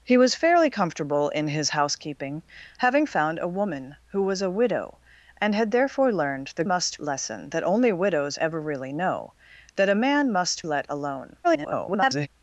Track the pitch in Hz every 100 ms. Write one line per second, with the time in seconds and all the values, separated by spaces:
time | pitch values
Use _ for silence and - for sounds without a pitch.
0 | - 247 254 - 330 349 311 208 175 -
1 | 147 147 147 151 151 151 143 151 143 -
2 | 156 143 139 151 _ - - - 247 277
3 | 311 170 151 165 175 185 202 139 131 -
4 | _ 196 196 190 190 190 240 147 87 -
5 | _ - - _ 208 208 226 240 269 -
6 | 269 190 143 135 139 - 170 180 - -
7 | 147 135 - 110 - 165 165 208 247 175
8 | 196 160 143 - 160 160 151 139 131 147
9 | 185 98 55 _ - - - - 196 202
10 | 262 285 277 185 175 - 165 147 - 143
11 | 143 135 - - 349 311 294 127 67 202
12 | 185 147 143 _